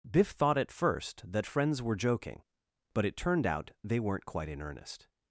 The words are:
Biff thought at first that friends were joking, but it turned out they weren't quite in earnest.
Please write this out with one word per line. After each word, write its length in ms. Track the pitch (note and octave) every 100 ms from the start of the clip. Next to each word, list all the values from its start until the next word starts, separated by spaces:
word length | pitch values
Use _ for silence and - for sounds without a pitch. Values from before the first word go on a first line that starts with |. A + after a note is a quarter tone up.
| A#2+
Biff 200 | C3+ G3+
thought 280 | - D3 C#3
at 140 | -
first 600 | - E3+ F2 - - E2+
that 140 | G#2
friends 360 | G#2 C#3+ D3 C#3
were 140 | A#2
joking, 460 | G#2 A#2+ A#2 - - _ _ _ _ _
but 120 | A#2
it 100 | G2+
turned 300 | - F3 F3+
out 260 | G#2 D2+ - -
they 160 | G2+ A#2
weren't 260 | G#2+ F#2+
quite 240 | - E2+ D#2
in 120 | C#2+
earnest. 460 | D2+ C#2+ - - - _ _